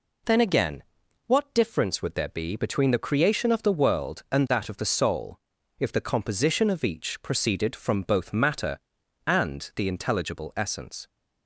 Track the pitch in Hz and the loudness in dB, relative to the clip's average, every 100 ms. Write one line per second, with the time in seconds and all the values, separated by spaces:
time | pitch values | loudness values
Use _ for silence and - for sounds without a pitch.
0 | _ _ - 226 226 123 82 71 - _ | _ _ 0 2 4 2 0 -4 -14 _
1 | _ _ - 262 - - 226 - 101 - | _ _ 2 2 2 0 2 2 0 0
2 | 87 80 73 - 82 104 - - 135 120 | -4 -2 -4 -4 -4 -2 -2 2 2 2
3 | - 139 175 214 233 226 208 170 135 85 | 0 2 2 2 0 2 0 2 2 2
4 | 69 80 _ 139 135 117 - 104 107 - | -2 -10 _ 0 2 0 -2 -6 -4 2
5 | 123 82 50 - _ _ _ _ 123 - | 2 0 -6 -14 _ _ _ _ -2 -2
6 | - 120 113 98 147 - 220 180 107 78 | -2 -2 -2 0 0 2 0 2 -2 -4
7 | - - - 135 - 95 107 - - 104 | -8 -10 -4 -2 0 0 -2 -2 -2 -2
8 | 92 101 - 104 139 143 78 69 _ _ | 2 0 0 0 0 -2 -6 -6 _ _
9 | _ _ - 180 92 69 - - 98 90 | _ _ -2 0 -2 -6 -10 -4 -2 -2
10 | - 104 85 87 78 - 101 - 65 - | -2 -2 -2 -8 -8 -6 -6 -6 -10 -16
11 | - _ _ _ | -18 _ _ _